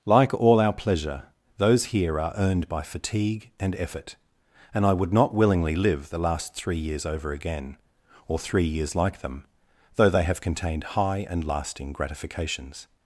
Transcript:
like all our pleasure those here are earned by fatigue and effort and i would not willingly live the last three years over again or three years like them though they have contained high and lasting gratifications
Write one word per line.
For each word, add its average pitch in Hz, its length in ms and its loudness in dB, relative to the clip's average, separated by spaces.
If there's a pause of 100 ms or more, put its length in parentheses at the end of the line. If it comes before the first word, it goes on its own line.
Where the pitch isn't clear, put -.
like 127 280 6
all 117 260 6
our 107 140 4
pleasure 76 520 -2 (320)
those 117 280 4
here 82 340 -2
are 80 160 -4
earned 95 320 0
by 78 140 -6
fatigue 107 760 -6
and 92 160 -4
effort - 400 -8 (580)
and 107 100 0
i 98 100 6
would 90 200 0
not 113 220 4
willingly 92 400 4
live 85 340 0
the 85 80 -8
last 82 380 -4
three 87 220 -4
years 78 280 -6
over 76 260 -4
again 73 460 -8 (500)
or 80 120 -2
three 95 240 0
years 78 320 -2
like 90 260 0
them 69 240 -10 (520)
though 104 120 6
they 90 140 4
have 87 180 -2
contained 80 540 -4
high 98 340 -2
and 85 160 -4
lasting 73 480 -6
gratifications 71 920 -8 (180)